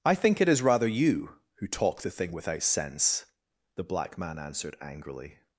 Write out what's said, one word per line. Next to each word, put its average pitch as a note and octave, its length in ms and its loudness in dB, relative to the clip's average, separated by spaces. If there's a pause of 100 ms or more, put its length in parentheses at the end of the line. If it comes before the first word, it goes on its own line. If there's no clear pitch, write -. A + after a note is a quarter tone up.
"I F3 120 6
think G#3 260 4
it F3 80 6
is C3 140 4
rather A#2+ 240 4
you A2+ 500 2 (220)
who G2+ 80 -6
talk - 340 -2
the F#2+ 80 -4
thing F2 240 -4
without D#2+ 320 -6
sense," - 600 -2 (500)
the F#2+ 80 -6
black F2 340 -4
man E2 220 -6
answered D2 400 -10
angrily. C#2+ 600 -14 (180)